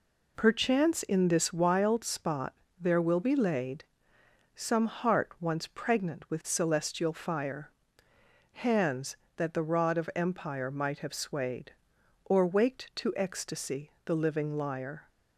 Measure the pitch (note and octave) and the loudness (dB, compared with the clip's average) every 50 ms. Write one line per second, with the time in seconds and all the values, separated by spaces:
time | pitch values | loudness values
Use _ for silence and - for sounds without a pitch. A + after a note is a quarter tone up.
0 | _ _ _ _ _ _ _ - - A3 A3+ - - - B3+ C4+ D4+ E4+ D#4+ - | _ _ _ _ _ _ _ 4 4 4 4 4 0 2 2 4 4 2 2 0
1 | - - G3+ F#3+ F#3 F3 E3+ D#3+ - - - E3 F3 F3 F3+ F#3+ G3+ G#3+ A3+ A#3 | -2 0 2 4 4 4 4 2 2 0 0 2 2 4 4 4 2 2 0 0
2 | - - - - _ F3 D3+ C#3 C3 - _ _ _ _ _ _ E3+ F3+ E3+ E3+ | -2 -6 -8 -4 _ -4 -2 -2 -4 -6 _ _ _ _ _ _ 0 2 2 2
3 | E3+ E3 E3+ F3+ F3+ B3+ D4 C#4+ A3 F3+ - B2 B2+ C3 C3+ D#3+ - _ _ _ | 2 2 0 2 2 2 2 2 2 2 2 0 -2 -4 -8 -10 -14 _ _ _
4 | _ _ _ _ _ _ _ _ _ _ _ - - - A#3+ A3 A3+ G#3+ - - | _ _ _ _ _ _ _ _ _ _ _ -12 -4 0 2 2 2 0 -2 -2
5 | - A#3 G#3 D3 - - - _ F3 E3 D#3+ E3 - - _ - - - A#3 A3 | 2 4 4 4 2 0 -8 _ -2 -2 -2 -2 -4 -8 _ -8 0 0 2 2
6 | F#3+ E3+ C#3+ - - _ D#3+ D#3+ - - - - F3 E3 D#3+ D3+ - - - - | 2 -4 -6 -8 -6 _ -6 -6 -4 -4 -2 -2 2 2 2 0 0 -4 -4 -2
7 | E3+ D#3+ D#3+ - - - E3 D3+ C#3 C#3 C3 D3 D3 - _ _ _ _ _ _ | -2 -2 -2 -4 -6 -6 -4 -4 -4 -6 -6 -8 -12 -16 _ _ _ _ _ _
8 | _ _ _ _ _ _ _ _ _ _ _ - - B3 A3+ G#3+ F#3 D3+ B2+ B2+ | _ _ _ _ _ _ _ _ _ _ _ -4 0 2 4 4 4 2 0 -2
9 | C#3 - - _ _ _ _ - E3+ D#3+ - E3+ D#3+ D#3 E3 E3+ E3+ E3 E3 E3 | -6 -10 -12 _ _ _ _ -4 -4 -2 0 -2 0 2 2 2 2 2 2 0
10 | D#3+ - - F3 F3 F#3 F3+ - - D#3+ C#3 C3+ B2+ C3 C#3+ C#3+ C#3+ C#3+ C#3+ - | -2 -2 -4 -2 -2 -2 -2 -4 -8 -8 -6 -4 -4 -4 -4 -2 -2 -2 -2 -4
11 | - C#3+ - - - - - D3 C3 B2+ B2+ A2+ - - - _ _ _ _ _ | -8 -8 -6 -8 -8 -6 -4 -4 -2 -2 -4 -8 -12 -16 -20 _ _ _ _ _
12 | _ _ _ _ _ - F#3+ F#3+ F#3 F3 F3 G3+ A3+ C4 - - - - _ - | _ _ _ _ _ 2 4 4 4 4 4 4 4 4 2 -4 -20 -14 _ -4
13 | - A3+ - - G3 F3+ - - - - D#3+ - - - C#3 C#3 D3 - _ _ | -4 -2 0 0 -4 -4 -4 -10 -8 -8 -8 -10 -6 -6 -6 -8 -8 -12 _ _
14 | _ - E3+ D#3+ D#3 D#3+ D3 D#3 D3+ D3+ D3 D3+ C#3+ C#3+ C3 C3 C3 C3+ D3 D#3 | _ -2 0 2 2 0 0 0 -2 -2 -2 -2 -2 -4 -4 -6 -8 -10 -10 -14
15 | - _ _ _ _ _ _ | -18 _ _ _ _ _ _